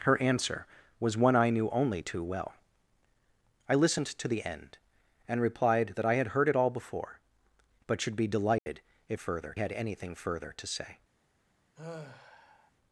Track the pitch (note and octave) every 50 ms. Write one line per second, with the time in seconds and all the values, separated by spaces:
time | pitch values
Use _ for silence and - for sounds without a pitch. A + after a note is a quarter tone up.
0 | - C3+ C3+ - C3 B2+ B2 - - - D#2+ - - _ - - _ _ _ _
1 | A#2 A2+ G#2 A2 A#2+ B2+ B2+ A#2+ A#2 A#2 A2+ A2+ A2 G#2 - B2 C#3+ C3 G2+ E2+
2 | D#2 - - F#2 E2+ F2 F#2 F#2+ - - - _ _ _ _ _ _ _ _ _
3 | _ _ _ _ _ _ _ _ _ _ _ _ _ - B2+ C#3 D#3 E3 - D#3
4 | C#3+ - - - - C3 A#2 G#2+ - F2 E2 D2 - - - _ _ _ _ _
5 | _ _ _ _ _ - A#2 A#2+ A#2+ A2+ A2+ - B2+ A#2 A2+ A#2 A2+ G#2 G2 -
6 | G#2+ A2 A#2 C3 C3 A2 - C3+ C#3+ D3+ C3+ B2+ B2+ B2+ B2 A#2+ - - - F2
7 | - - - _ _ _ _ _ _ _ _ _ _ _ _ _ _ - A2+ G#2
8 | - B2 G#2+ G#2 A2+ G#2 G2 G#2+ G2+ G#2+ A#2 G#2+ _ D#2 D2+ - _ _ _ _
9 | _ _ A2+ - - - F2 E2 D#2 D2+ D2+ G#2 G#2+ F#2 G2 A2 A#2 A2 F#2+ -
10 | - F2+ E2+ - - F#2+ E2+ D#2+ D2+ C#2+ - - - - - - - - - _
11 | _ _ _ _ _ _ _ _ _ _ _ _ _ _ _ D3 D#3 E3 E3 D#3+
12 | D3 C3+ A#2+ A2 - - - - - _ - _ _ _ _ _ _ _